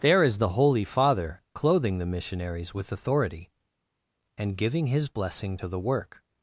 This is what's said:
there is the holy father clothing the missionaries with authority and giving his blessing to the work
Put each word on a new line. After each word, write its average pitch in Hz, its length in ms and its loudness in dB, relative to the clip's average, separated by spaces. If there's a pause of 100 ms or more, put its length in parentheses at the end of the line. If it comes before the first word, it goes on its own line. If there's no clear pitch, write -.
there 170 220 6
is 113 160 2
the 98 180 0
holy 131 260 4
father 98 600 0 (100)
clothing 139 460 2
the 87 80 -2
missionaries 87 680 -4
with 98 180 -6
authority 95 600 -4 (840)
and 101 220 -4
giving 127 300 0
his 143 200 0
blessing 95 500 -4
to 92 120 -6
the 92 100 -4
work 110 440 -4 (200)